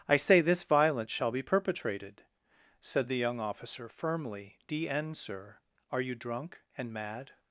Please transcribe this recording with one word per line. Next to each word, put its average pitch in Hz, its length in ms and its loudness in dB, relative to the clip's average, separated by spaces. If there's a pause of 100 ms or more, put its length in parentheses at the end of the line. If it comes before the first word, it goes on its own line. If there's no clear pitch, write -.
I 147 100 6
say 180 240 8
this 175 220 2
violence 147 480 4
shall 120 200 0
be 127 100 -4
perpetrated!" 104 800 -2 (560)
said - 280 -2
the 127 100 -2
young 120 220 0
officer, 113 480 -6
firmly. 120 720 -6 (100)
"D 156 220 -4
n, 151 240 -2
sir! 101 460 -10 (320)
Are 131 100 0
you 127 140 -4
drunk, 120 460 -8 (160)
and 120 140 -6
mad? 110 400 -8 (200)